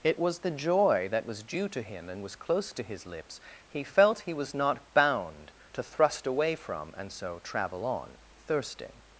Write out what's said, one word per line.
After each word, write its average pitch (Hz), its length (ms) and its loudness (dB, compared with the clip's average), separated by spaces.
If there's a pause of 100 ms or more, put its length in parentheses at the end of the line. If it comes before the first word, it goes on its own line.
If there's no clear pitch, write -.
It 160 140 4
was 170 220 0
the 185 120 -2
joy 151 600 4
that 110 140 0
was 107 180 -8
due 180 260 -4
to 135 120 -4
him 92 280 -10
and 95 140 -8
was 98 120 -10
close - 380 -2
to 123 100 -8
his 101 220 -10
lips, 85 340 -12 (280)
he 143 160 -6
felt 202 360 6
he 175 140 -8
was 143 200 -4
not 139 400 0
bound 95 580 4 (200)
to - 100 -4
thrust - 440 2
away 147 280 0
from 80 440 -8
and 98 140 -8
so 87 280 -8
travel 90 440 -4
on, 113 340 -6 (200)
thirsting. - 640 -6 (180)